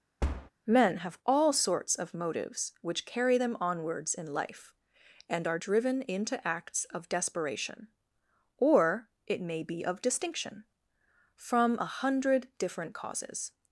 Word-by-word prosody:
Men 225 -5 +6
have 180 -2 -9
all 290 +4 +6
sorts 215 -11 +3
of 180 +1 -7
motives 170 -2 -3
which 170 -1 -3
carry 250 +1 +3
them 245 -2 +1
onwards 165 -3 -1
in 160 -5 -9
life, - - -6 0.5
and 170 0 -2
are 165 0 +1
driven 230 +9 +1
into 220 0 -3
acts 165 +1 -1
of 175 0 -10
desperation, 175 - -2 0.7
or 230 - +5 0.2
it - - -1
may 165 -2 -4
be 170 +2 -7
of 180 +1 -3
distinction, 255 -4 -1 0.7
from 235 -1 +3
a - - -2
hundred 265 -1 +1
different 185 -1 -5
causes. - - -5
195 Hz, 130 wpm, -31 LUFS, 170-250 Hz, 0.7 s, Men